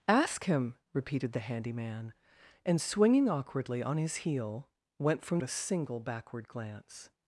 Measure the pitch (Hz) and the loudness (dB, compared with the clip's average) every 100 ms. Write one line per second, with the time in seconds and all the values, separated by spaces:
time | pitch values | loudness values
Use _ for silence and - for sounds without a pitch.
0 | - 233 349 - - 147 120 - _ 139 | 6 4 4 -2 2 2 2 -6 _ -4
1 | 131 139 123 117 107 117 117 117 113 110 | -2 -4 -2 -4 -4 -6 -4 -6 -6 -8
2 | 113 - _ _ - _ - 170 - 208 | -10 -14 _ _ -20 _ 2 2 2 6
3 | 214 262 262 147 131 135 127 123 120 156 | 6 8 4 0 -2 -4 -2 -2 0 0
4 | 160 - 165 139 107 110 - _ _ _ | -2 -2 -2 -2 -2 -8 -12 _ _ _
5 | 143 151 - 175 170 - - 185 139 120 | 0 0 0 -2 -2 -6 -2 -2 -2 -4
6 | 113 117 - 120 110 120 107 104 - - | -6 -8 -8 -12 -10 -10 -10 -10 -16 -20
7 | - _ | -20 _